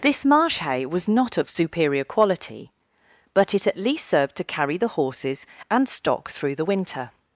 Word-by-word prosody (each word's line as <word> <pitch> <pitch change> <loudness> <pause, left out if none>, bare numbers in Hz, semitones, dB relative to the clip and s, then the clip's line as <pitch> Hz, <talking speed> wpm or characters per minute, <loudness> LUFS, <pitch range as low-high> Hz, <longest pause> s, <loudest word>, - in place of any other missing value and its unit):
This 280 0 +3
marsh 300 +3 +5
hay 130 -5 -3
was 180 +4 -3
not 235 +2 +2
of - - 0
superior 160 -5 0
quality, 190 +4 0 0.6
but 195 +1 +4
it 200 +1 +1
at 195 - +1
least 250 +11 -1
served 140 -1 +1
to 180 - -3
carry 150 +1 -2
the 235 - 0
horses 135 - -3 0.2
and 245 +5 +2
stock - - -2
through 140 -2 -4
the 155 - -3
winter. 170 - -2
180 Hz, 180 wpm, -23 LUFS, 140-230 Hz, 0.6 s, marsh